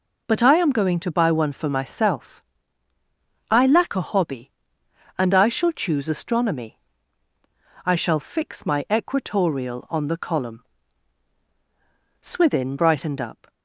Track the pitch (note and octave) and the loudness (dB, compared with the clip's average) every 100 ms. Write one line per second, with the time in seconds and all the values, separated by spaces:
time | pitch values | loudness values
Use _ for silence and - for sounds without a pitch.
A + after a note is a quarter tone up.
0 | _ _ - A3 A#3+ D#4+ E4+ A#3+ F#3+ F3 | _ _ -4 4 6 6 4 2 0 0
1 | F3 E3 E3 D#3+ D3+ C#3+ D3+ C#3 C3+ - | -2 0 2 2 0 -2 -4 -2 -4 -2
2 | G#3+ C3+ - - _ _ _ _ _ _ | 0 0 -8 -20 _ _ _ _ _ _
3 | _ _ _ _ _ A3+ C4 D#4 E4+ G3 | _ _ _ _ _ 2 4 4 2 -4
4 | D3+ G3+ E3+ A#2+ A#2+ _ _ _ _ _ | -2 -2 -2 -6 -14 _ _ _ _ _
5 | - - F#3 F#3+ A3 - F4 - - C#3+ | -16 -2 2 4 4 2 -2 -2 -4 -2
6 | C3+ G#2+ - A#3 A#3+ C3+ A2+ _ _ _ | -2 -4 -2 -2 -2 -4 -8 _ _ _
7 | _ _ _ _ _ _ _ - - F3 | _ _ _ _ _ _ _ -8 -2 0
8 | - D#3 - - - - - D3 - A3 | 0 0 -2 -6 -6 -8 -2 -2 0 -2
9 | - C4+ - G#3 F3 C#3 B2+ B2 - D#3 | -2 -6 -2 0 0 -2 -4 -8 -6 -4
10 | D3 E3 - D#3+ B2 A2+ _ _ _ _ | -2 -4 -2 -4 -4 -10 _ _ _ _
11 | _ _ _ _ _ _ _ _ _ _ | _ _ _ _ _ _ _ _ _ _
12 | _ _ - - E4+ C#3 C3 C3+ E3 D#3 | _ _ -14 0 2 2 -2 0 2 2
13 | D#3 C3+ A#2 - _ _ | -4 -6 -8 -10 _ _